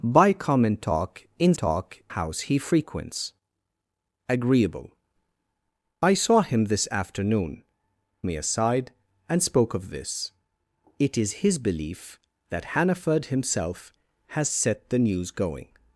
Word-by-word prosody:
"By 150 - +7
common 125 - +2
talk 85 +5 -3
in 175 +1 +6
talk 140 - -3
house 80 0 -4
he 140 - +3
frequents. 155 +2 -2 0.9
Agreeable! 125 -5 +1 1.0
I 185 +4 +6
saw 225 +4 +6
him 120 - +1
this 105 -1 +1
afternoon; 100 -3 -2 0.6
me 85 -3 -3
aside 115 - 0 0.4
and 170 +2 +2
spoke 120 -9 +3
of 95 0 -7
this. - - -5 0.7
It 140 -4 +1
is 105 - -2
his 200 -4 +4
belief 90 - -5 0.3
that - - -7
Hannaford 165 -2 +1
himself 130 -10 -2 0.4
has 150 -2 0
set 120 -7 0
the 125 - +1
news 95 -7 +1
going." 85 -7 -5
120 Hz, 120 wpm, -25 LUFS, 95-150 Hz, 1.0 s, By